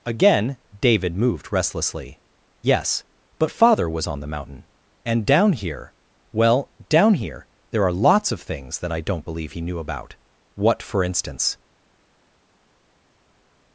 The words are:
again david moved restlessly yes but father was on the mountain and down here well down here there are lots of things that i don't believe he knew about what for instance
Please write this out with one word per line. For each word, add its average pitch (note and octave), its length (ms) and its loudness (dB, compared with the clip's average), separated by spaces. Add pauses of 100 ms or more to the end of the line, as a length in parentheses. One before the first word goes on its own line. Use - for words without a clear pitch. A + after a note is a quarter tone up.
again B2+ 520 2 (220)
david F#2 360 2
moved G2 380 0
restlessly E2 640 -4 (420)
yes - 420 0 (340)
but D#3+ 140 -2
father A3 380 2
was D#2+ 180 -4
on D2+ 120 -6
the C#2+ 80 -10
mountain D2 380 -10 (400)
and A#2 200 -2
down F3 280 4
here D2 400 -8 (380)
well A2+ 380 2 (180)
down F#3+ 280 4
here D2+ 320 -8 (240)
there G#2+ 120 2
are F2+ 80 4
lots C#3 400 2
of - 100 -6
things C#2 380 -8
that E2+ 120 -6
i E2 100 -4
don't E2 240 -4
believe E2 280 -6
he E2+ 80 -8
knew E2+ 180 -4
about C#2+ 380 -8 (380)
what G#2 280 2
for G2 220 -2
instance - 540 -4 (2250)